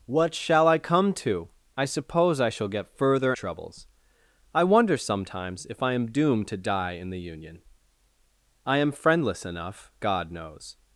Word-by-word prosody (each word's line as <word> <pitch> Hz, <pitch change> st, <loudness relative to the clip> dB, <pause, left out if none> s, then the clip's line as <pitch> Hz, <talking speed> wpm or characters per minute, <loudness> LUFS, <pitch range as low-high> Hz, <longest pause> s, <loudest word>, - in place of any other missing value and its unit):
What 160 Hz, +6 st, +1 dB
shall 160 Hz, -1 st, +4 dB
I 165 Hz, 0 st, +7 dB
come 180 Hz, +5 st, +2 dB
to! 85 Hz, -, -4 dB, 0.3 s
I 135 Hz, -, +1 dB
suppose 155 Hz, +2 st, +1 dB
I 115 Hz, -, +3 dB
shall 110 Hz, -2 st, -5 dB
get 100 Hz, 0 st, -7 dB
further 135 Hz, -1 st, +3 dB
troubles. 130 Hz, -, -8 dB, 0.7 s
I 160 Hz, -, +5 dB
wonder 210 Hz, -2 st, +5 dB
sometimes 95 Hz, -4 st, -6 dB
if -, -, -9 dB
I 130 Hz, 0 st, +1 dB
am 120 Hz, -2 st, -2 dB
doomed 130 Hz, -7 st, +1 dB
to 105 Hz, -1 st, -7 dB
die 95 Hz, -2 st, -3 dB
in 90 Hz, +1 st, -10 dB
the 95 Hz, -1 st, -8 dB
Union. 80 Hz, -1 st, -14 dB, 1.0 s
I 135 Hz, +2 st, +2 dB
am 145 Hz, +1 st, +2 dB
friendless 160 Hz, -, +1 dB
enough, 90 Hz, +4 st, -10 dB
God 90 Hz, -6 st, -2 dB
knows!" 80 Hz, -3 st, -14 dB
120 Hz, 165 wpm, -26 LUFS, -, 1.0 s, I